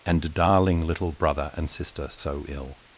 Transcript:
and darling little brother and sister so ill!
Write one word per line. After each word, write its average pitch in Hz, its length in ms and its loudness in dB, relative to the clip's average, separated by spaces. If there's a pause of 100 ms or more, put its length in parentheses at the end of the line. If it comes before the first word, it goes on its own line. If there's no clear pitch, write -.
and 82 300 2
darling 92 480 4
little 82 300 0
brother 73 440 0
and 78 140 -4
sister - 400 -8
so - 380 -6
ill! 69 320 -10 (180)